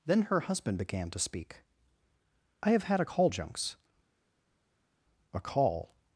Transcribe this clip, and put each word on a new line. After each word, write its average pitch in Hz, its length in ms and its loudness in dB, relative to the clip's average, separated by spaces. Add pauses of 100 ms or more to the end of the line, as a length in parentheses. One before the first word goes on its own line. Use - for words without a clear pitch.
Then 202 180 4
her 196 180 2
husband 117 360 -2
began 90 340 -4
to 98 80 -8
speak. - 440 -8 (1000)
"I 208 80 4
have 226 140 2
had 196 140 2
a 170 60 2
call, - 240 4
Junks." - 480 -4 (1600)
"A - 80 -4
call? - 560 -2 (200)